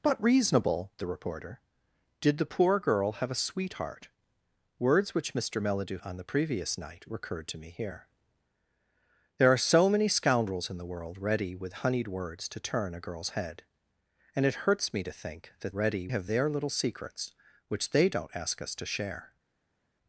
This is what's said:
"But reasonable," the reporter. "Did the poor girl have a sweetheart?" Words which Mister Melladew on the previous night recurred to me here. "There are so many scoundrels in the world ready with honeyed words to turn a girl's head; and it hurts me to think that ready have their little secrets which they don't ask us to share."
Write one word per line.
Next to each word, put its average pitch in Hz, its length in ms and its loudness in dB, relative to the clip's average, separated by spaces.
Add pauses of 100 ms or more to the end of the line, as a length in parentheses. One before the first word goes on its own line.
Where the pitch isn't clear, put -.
"But 285 200 2
reasonable," 147 760 4
the 95 80 -4
reporter. 87 540 -6 (600)
"Did 147 180 2
the - 140 -2
poor 185 260 4
girl 107 340 2
have 123 180 -4
a - 140 0
sweetheart?" - 640 -6 (720)
Words 151 340 4
which - 220 -4
Mister 117 260 -2
Melladew 98 420 -2
on 90 140 -8
the 90 80 -10
previous 139 540 -2
night 85 280 -14
recurred 87 420 -8
to 82 100 -10
me 80 120 -14
here. 101 360 -10 (1300)
"There 131 160 8
are - 180 2
so 180 200 8
many 208 180 2
scoundrels 107 640 2
in 90 80 -6
the 87 80 -8
world 87 320 -8
ready 98 360 0
with 92 300 -10
honeyed 127 220 0
words 90 420 -6
to - 120 -10
turn 98 340 -4
a 87 60 -8
girl's 85 300 -6
head; 85 340 -8 (680)
and 135 120 2
it - 180 -2
hurts - 300 2
me 98 80 -2
to 87 100 -6
think - 460 -12
that 95 160 -6
ready 101 360 0
have 98 220 -4
their 123 240 0
little 147 200 -2
secrets - 640 -6 (360)
which - 220 -2
they 170 180 6
don't 80 260 -4
ask - 260 -4
us - 140 -8
to - 100 -8
share." - 480 -6 (760)